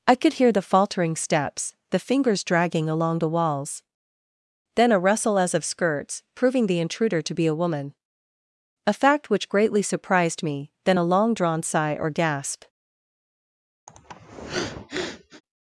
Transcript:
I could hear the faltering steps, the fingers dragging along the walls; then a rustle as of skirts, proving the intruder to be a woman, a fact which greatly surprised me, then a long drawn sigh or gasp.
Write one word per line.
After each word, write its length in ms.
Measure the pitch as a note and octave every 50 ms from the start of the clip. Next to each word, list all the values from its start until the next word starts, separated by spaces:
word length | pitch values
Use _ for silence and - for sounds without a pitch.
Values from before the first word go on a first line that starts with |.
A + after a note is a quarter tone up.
| _
I 80 | - B3+
could 180 | - - D#4+ -
hear 180 | - B3+ A#3+
the 120 | G#3 G3 F3+
faltering 520 | - - F#3+ G3+ G3 - G3 E3+ E3 D#3+
steps, 600 | - - - F3+ D#3 C#3 - _ - - - _ _ _ _
the 80 | - F3+
fingers 440 | - - B3 C#4 C4+ B3+ G#3 F3+ -
dragging 460 | - F3+ E3+ F3 F3 - E3 D#3 D#3+
along 300 | D#3+ D#3+ E3 E3 E3 E3
the 100 | E3 D#3
walls; 540 | D#3+ E3+ E3+ D#3+ D3 C#3 C#3+ - - - _ _ _ _ _ _ _ _ _ _ _ _ _ _ _ _ _ _ _
then 180 | - A#3 A#3+
a 60 | A3
rustle 400 | F#3 F3 F#3+ G#3+ G#3+ - A#3 G#3
as 160 | G3 F3+ F3 -
of 100 | E3 -
skirts, 600 | - - - F#3 E3 D3+ C#3 - - - - _ _ _
proving 320 | - B3 C4 B3+ C4 A3+
the 140 | F#3 F3+ E3+
intruder 420 | E3 E3 - - A3 A3+ F#3 D#3+
to 140 | D3+ - E3
be 100 | F3 E3
a 80 | D#3+ D3+
woman, 400 | D#3 F3 F3 D#3+ C#3+ C#3 C#3+ - _ _ _ _ _ _ _ _ _ _ _ _ _ _ _ _ _ _
a 60 | G#3 G3+
fact 360 | - - C#4 D4 D4 - -
which 180 | G#3+ F#3 -
greatly 360 | _ - G3+ G#3+ A3 - G#3 F#3
surprised 580 | - - E3+ - - G3 F3+ F3 E3 - -
me, 300 | - D#3 C#3+ C#3 C#3+ - _ _ _
then 120 | F#3+ F#3
a 80 | F3+ E3+
long 300 | E3+ F3+ F#3+ G#3+ A#3 A3+
drawn 280 | - F3+ E3 D#3+ E3
sigh 360 | D#3 - - E3 D#3 D3+ D3+ -
or 100 | - D#3+
gasp. 540 | D3 - E3+ D#3+ D3 C#3 C3+ - - _ - _ _ _ _ _ _ _ _ _ _ _ _ _ _ _ _ _ _ _ _ _ _ _ _ - _ - _ _ - - - - - - - - - F4 E4+ D#4 - - - _ C#4 F#4 F4 - - - _ _ - - _ _ _ _